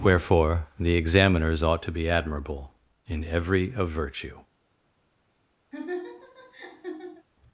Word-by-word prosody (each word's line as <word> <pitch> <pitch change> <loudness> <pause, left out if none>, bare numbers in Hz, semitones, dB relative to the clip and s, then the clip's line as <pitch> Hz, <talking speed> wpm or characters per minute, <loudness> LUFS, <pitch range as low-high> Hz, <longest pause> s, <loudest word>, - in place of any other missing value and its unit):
Wherefore 85 -4 +4
the 85 0 +2
examiners 85 -2 +4
ought 85 0 +1
to 90 - -7
be 80 0 -4
admirable 75 -4 -3 0.4
in 80 -1 -6
every 90 +3 -1
of 95 -4 -2
virtue. 75 -5 -7
85 Hz, 90 wpm, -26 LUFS, 80-85 Hz, 0.4 s, Wherefore